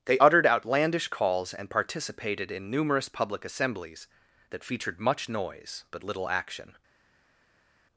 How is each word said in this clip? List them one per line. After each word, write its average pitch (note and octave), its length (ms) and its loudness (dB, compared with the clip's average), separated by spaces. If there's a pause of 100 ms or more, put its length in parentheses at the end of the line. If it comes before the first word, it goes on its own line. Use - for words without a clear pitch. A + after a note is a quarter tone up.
They B2+ 140 4
uttered D3+ 300 8
outlandish C#3+ 600 2
calls F#2 440 0
and G2+ 160 -10
participated G#2 800 -4
in G2 200 -8
numerous C#3 380 0
public G#2 360 -4
assemblies F#2 600 -6 (440)
that - 140 -10
featured G2+ 360 -6
much B2 280 0
noise F#2+ 600 -8
but F2 120 -10
little F#2+ 260 -6
action. - 480 -6 (1200)